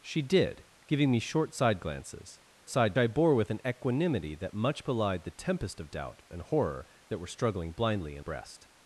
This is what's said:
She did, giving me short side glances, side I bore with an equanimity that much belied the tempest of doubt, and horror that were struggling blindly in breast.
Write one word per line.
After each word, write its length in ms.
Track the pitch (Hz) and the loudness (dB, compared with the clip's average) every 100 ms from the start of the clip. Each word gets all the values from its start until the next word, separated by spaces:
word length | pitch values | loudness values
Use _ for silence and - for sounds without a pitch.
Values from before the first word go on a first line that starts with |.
She 220 | - 160 | -2 -4
did, 420 | 131 180 98 - - _ - | 4 4 4 -2 -18 _ -2
giving 240 | 143 143 | 4 6
me 80 | 120 | 4
short 340 | - 160 147 | 4 0 0
side 260 | - 123 95 | 2 2 2
glances, 640 | 82 69 - - - - - _ - | -2 -6 -10 -16 -16 -20 -20 _ -4
side 260 | 131 113 92 | 2 4 4
I 100 | 120 | 2
bore 280 | 123 165 | 4 6
with 160 | 131 104 | 6 2
an 100 | 110 127 | -2 -4
equanimity 680 | 123 131 123 175 117 76 76 | -2 0 2 2 0 -2 -6
that 180 | 95 | -6
much 300 | 104 120 151 | -2 -2 -2
belied 400 | - 117 104 92 | -4 0 0 -2
the 60 | - | -6
tempest 500 | - - 185 98 - | -6 -4 -4 -4 -8
of 100 | 78 | -10
doubt, 320 | 78 65 - - | -8 -10 -12 -14
and 120 | 87 | -12
horror 460 | - 156 95 67 - - _ | -2 0 0 -2 -10 -20 _
that 120 | 101 | -8
were 80 | 87 | -8
struggling 440 | - 117 92 82 | -2 -2 -2 -6
blindly 460 | 82 113 107 78 71 | -2 0 0 -4 -10
in 80 | |
breast. 500 | 73 69 - - - _ | -8 -10 -10 -20 -20 _